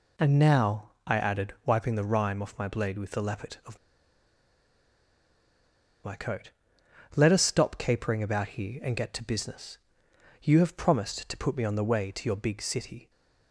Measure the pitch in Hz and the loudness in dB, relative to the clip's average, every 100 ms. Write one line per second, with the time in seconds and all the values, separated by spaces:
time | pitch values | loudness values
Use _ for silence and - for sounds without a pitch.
0 | _ _ 147 143 151 143 107 107 - _ | _ _ 4 6 6 6 4 0 -8 _
1 | - 110 107 101 101 - - 110 - 110 | -2 -2 0 -2 -6 -4 0 0 0 -4
2 | 101 110 101 101 98 - 101 110 101 98 | 0 0 0 -4 -8 -8 -6 -4 -4 -4
3 | 101 - 104 101 - - - - _ _ | -6 -4 -4 -6 -12 -16 -18 -20 _ _
4 | _ _ _ _ _ _ _ _ _ _ | _ _ _ _ _ _ _ _ _ _
5 | _ _ _ _ _ _ _ _ _ _ | _ _ _ _ _ _ _ _ _ _
6 | 104 101 - 98 - _ _ _ _ - | -14 -10 -8 -8 -10 _ _ _ _ -20
7 | - - 151 185 - - 131 - - 120 | -6 4 6 6 4 2 0 0 -2 -2
8 | - 110 107 104 101 - 98 127 139 117 | 0 -4 -2 -2 -4 -6 -8 -6 -6 -4
9 | 110 - 113 110 - - - - _ _ | -6 -10 -6 -6 -6 -14 -18 -20 _ _
10 | _ _ _ _ - 156 175 - - 131 | _ _ _ _ 4 4 4 0 2 2
11 | 95 - - - - 135 110 104 104 113 | 0 -10 -12 -6 -4 -2 -2 0 0 0
12 | 98 - 120 101 110 104 - 123 - 117 | -2 -6 -4 -2 -4 -4 -6 -6 -8 -16
13 | _ _ _ _ _ | _ _ _ _ _